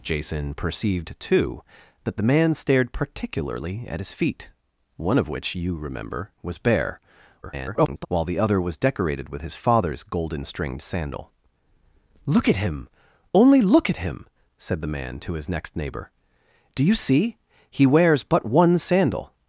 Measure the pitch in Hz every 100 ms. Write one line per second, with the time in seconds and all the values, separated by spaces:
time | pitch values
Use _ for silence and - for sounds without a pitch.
0 | - 78 76 76 71 73 82 - 104 90
1 | 80 - - 185 64 58 _ - _ _
2 | - - 110 147 165 160 - 131 123 -
3 | 143 - 240 - 71 58 82 104 - 82
4 | 98 - 165 - - _ _ _ _ -
5 | 85 127 76 67 - 90 87 82 73 62
6 | 55 62 98 _ 87 87 123 101 53 -
7 | _ _ _ _ - 69 65 - 151 -
8 | - 87 82 87 107 98 90 82 131 -
9 | 85 69 65 69 76 - - 117 87 65
10 | - 87 80 76 69 - 76 62 - 92
11 | 73 62 - _ _ _ _ _ _ _
12 | _ _ - 190 - 107 101 71 60 _
13 | _ _ _ 185 254 277 190 302 - -
14 | 87 65 - _ _ _ - 87 76 71
15 | 62 67 - 82 73 85 - 82 71 57
16 | - _ _ _ _ _ _ - 151 220
17 | - 139 226 - _ _ _ - 135 147
18 | 175 147 - 165 104 135 175 175 - 185
19 | 156 - - _